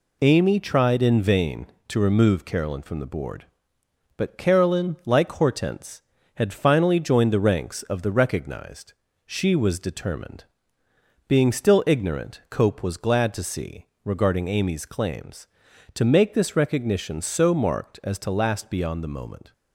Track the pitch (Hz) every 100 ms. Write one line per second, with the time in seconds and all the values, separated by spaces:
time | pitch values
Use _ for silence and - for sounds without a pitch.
0 | _ _ 139 160 185 202 - 143 123 123
1 | 123 117 101 95 80 58 62 _ - 113
2 | 101 104 113 92 - 90 76 71 - 80
3 | 67 82 64 50 - _ _ _ _ _
4 | _ - 110 - 175 185 180 180 180 156
5 | - 123 170 - 147 - 80 53 - -
6 | _ _ _ - 107 - 143 151 175 175
7 | 147 123 117 104 104 87 60 - - 95
8 | 101 104 127 95 64 57 50 - - _
9 | _ _ _ - 190 175 104 87 92 -
10 | 101 71 - - _ _ _ _ _ _
11 | _ _ _ 135 127 - - 196 - 143
12 | 92 71 57 - _ - 110 - 92 82
13 | 113 120 117 101 90 - 53 - - _
14 | 101 95 101 90 90 104 95 78 - -
15 | 104 64 - - - _ _ _ - -
16 | 117 156 208 226 185 160 143 147 120 95
17 | - 80 - - 170 170 101 60 - -
18 | 101 98 - 98 110 104 - 95 82 82
19 | 80 69 60 50 - _ _